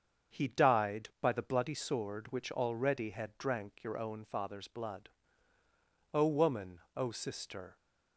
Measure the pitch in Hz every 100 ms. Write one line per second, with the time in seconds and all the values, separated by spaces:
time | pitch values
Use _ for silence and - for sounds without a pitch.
0 | _ _ _ - 143 - 143 117 104 107
1 | 107 _ 127 117 104 127 123 143 - 131
2 | 101 104 110 127 - - 120 117 135 135
3 | 110 101 107 _ 135 117 101 - 113 107
4 | 110 107 107 113 98 101 - 120 113 98
5 | - _ _ _ _ _ _ _ _ _
6 | _ 151 156 147 160 117 92 87 _ -
7 | 127 - - - - 101 92 - _ _
8 | _